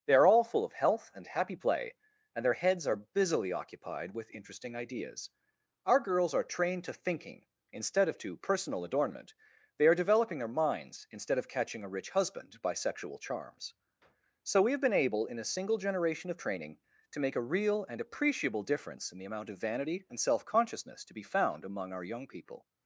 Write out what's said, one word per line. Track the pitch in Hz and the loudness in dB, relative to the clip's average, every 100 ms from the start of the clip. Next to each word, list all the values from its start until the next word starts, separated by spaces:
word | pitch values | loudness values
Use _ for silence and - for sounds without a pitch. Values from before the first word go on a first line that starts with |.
| - | 6
They | |
are | 135 160 | 8 10
all | 226 | 8
full | 233 139 | 6 0
of | 92 | 0
health | - 143 220 - | 2 2 2 -6
and | 98 90 | -16 -6
happy | - 185 | -4 -4
play, | 175 120 76 58 - _ _ _ | 0 0 0 -2 -12 _ _ _
and | 117 | -2
their | 123 | 0
heads | 117 180 185 143 | 2 2 0 0
are | 107 104 | -2 -2
busily | 196 185 151 95 | 0 2 2 0
occupied | 82 - - 95 76 87 | -4 -6 -12 -8 -8 -6
with | 107 110 | -8 -10
interesting | 131 95 - 123 | -14 -14 -14 -10
ideas. | 120 120 123 67 58 - _ _ _ _ _ | -8 -6 -6 -6 -10 -16 _ _ _ _ _
Our | 185 262 | 4 4
girls | 214 180 175 | 4 0 2
are | 139 | 0
trained | - - 175 185 | 0 -2 -2 -2
to | 175 | -6
thinking, | - - 165 95 - _ _ _ | -6 -4 -4 -8 -16 _ _ _
instead | 110 110 196 180 | -8 -2 2 2
of | - | 0
to | 190 175 | -8 -6
personal | - 190 - 98 | -2 0 0 -4
adornment; | 87 139 131 64 - _ _ _ _ _ | 0 0 0 -2 -16 _ _ _ _ _
they | |
are | 151 170 | 6 6
developing | 180 220 226 156 | 4 4 4 -2
their | 113 | -4
minds, | 131 156 95 67 - - | 0 0 0 -6 -16 -16
instead | 104 - 131 | -14 -2 -2
of | 120 | 0
catching | 131 120 113 | -4 -4 -4
a | 98 | -6
rich | 95 - | -6 -2
husband | 190 180 - - 113 | 0 0 -6 -14 -6
by | 90 | -4
sexual | 87 107 - 80 69 | -2 -4 -4 -10 -10
charms. | - 117 69 _ - _ _ _ _ _ _ _ | -8 -8 -8 _ -16 _ _ _ _ _ _ _
So | - 196 | 2 4
we | 214 | 6
have | 277 | 4
been | 262 | 4
able, | 190 131 104 113 | 4 4 2 0
in | 117 | -4
a | |
single | - - 190 220 | -4 -4 0 0
generation | 196 190 170 160 180 | 0 2 0 0 -6
of | 170 | -6
training, | 120 92 78 78 _ _ _ | -4 -4 -6 -12 _ _ _
to | 151 | -2
make | 139 | 0
a | 127 120 | 0 0
real | 185 208 208 - | 0 2 0 -2
and | 117 | -8
appreciable | - - 294 - 139 107 | -8 0 0 2 -2 -2
difference | 101 143 - 67 - | 0 -2 -2 -10 -12
in | 92 | -10
the | |
amount | 98 107 110 | -8 -8 -8
of | 92 | -4
vanity | 107 120 143 180 - | -2 -2 -2 -6 -8
and | 120 | -4
self | - 113 | 0 0
consciousness | - 220 233 - - - | 2 0 0 -4 -12 -16
to | - | -14
be | 110 | -12
found | 101 196 156 78 | -4 0 0 0
among | 95 98 92 | -8 -8 -6
our | 92 | -6
young | 90 117 135 | -6 -8 -10
people. | 87 - - _ _ | -14 -14 -16 _ _